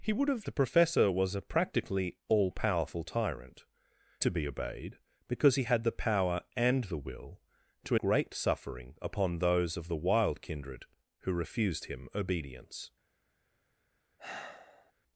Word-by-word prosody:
He 215 - 0
would 280 +6 +1
have 245 -7 -1
the - - -4
Professor 160 - +5
was 95 +1 0
a 100 - -2
practically 95 -2 -1
all 100 -4 +4
powerful 85 -5 -1
tyrant, 115 +6 -4 0.6
to - - +5
be 80 -5 -2
obeyed 70 - -7 0.3
because 130 +2 +5
he 135 - +1
had 115 -1 +2
the 115 - +2
power 95 -5 0
and 125 +1 +3
the 85 -5 -4
will 70 - -11 0.5
to - - +1
great - - +1
suffering 60 +1 -3
upon 90 -4 -1
those 90 -1 +2
of 85 +1 -7
the 85 - -1
wild 100 +7 +2
kindred 70 -6 -9 0.3
who 95 - -2
refused 85 +1 -1
him - - -9
obedience. 85 -11 -5
95 Hz, 140 wpm, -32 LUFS, 85-115 Hz, 0.6 s, Professor